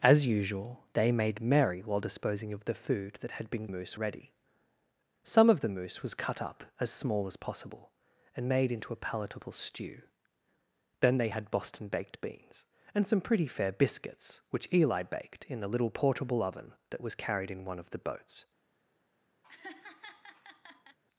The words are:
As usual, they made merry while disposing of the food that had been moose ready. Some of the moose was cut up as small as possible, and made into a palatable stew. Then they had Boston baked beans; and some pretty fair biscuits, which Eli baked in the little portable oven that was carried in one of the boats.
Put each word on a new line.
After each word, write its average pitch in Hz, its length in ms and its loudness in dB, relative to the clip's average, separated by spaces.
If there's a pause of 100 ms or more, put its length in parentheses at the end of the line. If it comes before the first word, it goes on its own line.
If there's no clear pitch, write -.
As 147 220 8
usual, 104 680 -2
they 117 180 4
made 110 300 2
merry 113 400 4
while 104 180 0
disposing 104 540 -2
of 101 120 -10
the 113 80 0
food 98 480 -2
that - 120 -8
had 113 180 -8
been 107 160 -4
moose 92 320 -6
ready. - 360 -6 (880)
Some 226 280 8
of 165 100 4
the 113 80 0
moose 92 320 -6
was 110 140 -4
cut - 260 -4
up - 240 -8 (160)
as 123 100 2
small 104 360 0
as 92 100 -6
possible, - 560 -10 (420)
and 127 140 -4
made 131 240 2
into 113 220 -6
a - 60 -12
palatable - 520 -6
stew. - 480 -8 (1000)
Then 127 180 6
they 113 100 2
had 107 240 -4
Boston - 380 -2
baked - 320 -6
beans; - 440 -12 (300)
and 208 100 4
some 202 140 2
pretty 175 300 2
fair 98 240 -2
biscuits, - 680 0 (100)
which - 220 -2
Eli 120 300 4
baked - 440 -8
in 127 120 -6
the 101 80 -4
little 117 240 2
portable 127 520 0
oven 95 320 -6 (160)
that - 100 -6
was 117 140 -4
carried 98 360 -4
in 95 140 -8
one 92 140 -6
of 85 120 -14
the 95 80 -8
boats. - 460 -10 (2750)